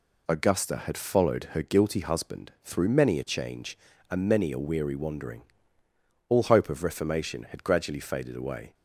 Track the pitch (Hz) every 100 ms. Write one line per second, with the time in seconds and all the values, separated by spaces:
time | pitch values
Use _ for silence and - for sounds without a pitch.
0 | _ _ - 82 101 95 - 67 - -
1 | - 98 85 64 - 80 78 98 104 104
2 | 78 82 - 50 - _ - - 95 139
3 | 135 78 - - 62 60 - - _ _
4 | _ 92 98 110 85 64 73 80 73 69
5 | 78 76 64 58 _ _ _ _ _ _
6 | _ _ _ 120 110 110 - 71 85 -
7 | 80 80 78 - - - - 87 80 71
8 | - 67 62 62 65 60 55 _